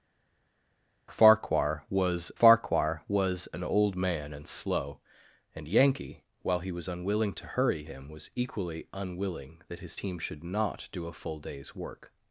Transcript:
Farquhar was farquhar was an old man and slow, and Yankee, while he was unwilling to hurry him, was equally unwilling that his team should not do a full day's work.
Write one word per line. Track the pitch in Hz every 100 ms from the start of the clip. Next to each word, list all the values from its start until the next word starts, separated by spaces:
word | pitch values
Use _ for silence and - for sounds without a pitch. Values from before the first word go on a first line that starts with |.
| _ _ _ _ _ _ _ _ _ _ -
Farquhar | - 110 107 - 78 73 78 -
was | 95 92 87 -
farquhar | - 117 113 - 82 78 80 -
was | 101 95 90 -
an | 90
old | 85 101 104
man | 92 92 82 73
and | 73 78
slow, | - 98 87 71 71 _ - - _ _
and | - 76
Yankee, | 107 139 135 67 - _ _
while | 92 90
he | 92
was | 87 85
unwilling | 87 90 107 107
to | 95 -
hurry | - 131 82
him, | 73 69 69
was | 78 -
equally | - 123 - 87 80 -
unwilling | 98 95 90 98 80 69 82 -
that | 87
his | 90
team | - 98 87
should | - 73
not | 85 101 107 - -
do | 92 82
a |
full | - 85 78
day's | 78 71 69
work. | 95 82 - - _ _